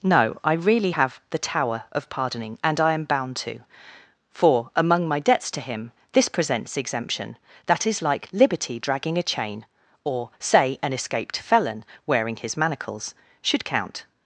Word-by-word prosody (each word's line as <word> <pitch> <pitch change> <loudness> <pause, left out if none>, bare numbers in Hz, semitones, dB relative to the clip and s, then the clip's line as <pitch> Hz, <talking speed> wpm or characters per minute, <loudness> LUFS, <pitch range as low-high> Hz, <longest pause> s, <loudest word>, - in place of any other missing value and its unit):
'No; 175 -12 +4
I 155 - +4
really 195 +4 +3
have 130 -7 +1
the 160 - -2
tower 115 -6 -1
of 145 - -4
pardoning, 120 -4 -5
and 160 0 +2
I 160 0 +5
am 155 0 -2
bound 130 -4 -1
to; - - -6 0.7
for 120 0 +4
among 170 +1 +4
my 145 -1 0
debts 250 +10 +3
to 145 - -4
him, 120 -3 -8 0.2
this 260 0 +6
presents - - -2
exemption, - - -4 0.3
that - - +3
is 220 -6 0
like 145 -2 -1
liberty 170 - +3
dragging 145 +7 -2
a - - +2
chain, 110 -8 -3 0.4
or, 125 -5 -3
say, 135 +1 +4
an 140 - -1
escaped 115 -3 -3
felon 115 - +2 0.2
wearing 115 -1 +1
his 115 +3 -6
manacles, 145 -9 -3 0.3
should - - +1
count. - - -3
140 Hz, 165 wpm, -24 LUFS, 115-165 Hz, 0.7 s, this